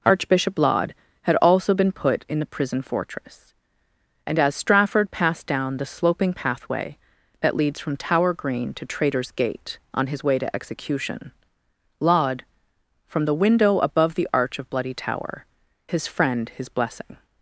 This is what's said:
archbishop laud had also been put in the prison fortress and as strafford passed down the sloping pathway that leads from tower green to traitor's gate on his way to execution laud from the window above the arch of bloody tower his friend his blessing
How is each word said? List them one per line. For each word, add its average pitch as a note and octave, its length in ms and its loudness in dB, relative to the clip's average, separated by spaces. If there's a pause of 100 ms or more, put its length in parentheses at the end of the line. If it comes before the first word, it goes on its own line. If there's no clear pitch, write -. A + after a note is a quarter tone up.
archbishop F#3+ 540 4
laud C3+ 380 2 (280)
had E3 140 2
also F#3 360 4
been F#3+ 180 2
put - 360 -2
in D3+ 120 -2
the D3+ 60 -2
prison C3 360 -4
fortress - 720 -8 (720)
and D#3+ 140 0
as C#3+ 160 2
strafford G3+ 560 2
passed E3 340 -2
down C3+ 320 -2
the C3+ 80 -4
sloping F3 480 0
pathway B2 640 -6 (440)
that - 140 0
leads D3 240 0
from D3 180 -6
tower F3+ 360 0
green C3 420 -4
to - 100 -12
traitor's C#3 460 -2
gate - 460 -4 (160)
on C3+ 140 -2
his C#3 160 -6
way C3+ 160 2
to C3 160 -4
execution - 760 -8 (680)
laud D3+ 460 2 (600)
from D3+ 200 -2
the D3 80 0
window G3+ 460 4
above D#3+ 360 2
the - 180 -2
arch B2+ 240 0
of C3 140 -12
bloody C3 240 -4
tower - 500 -6 (420)
his E3 200 -2
friend B2 420 0
his - 200 -10
blessing - 480 -4 (240)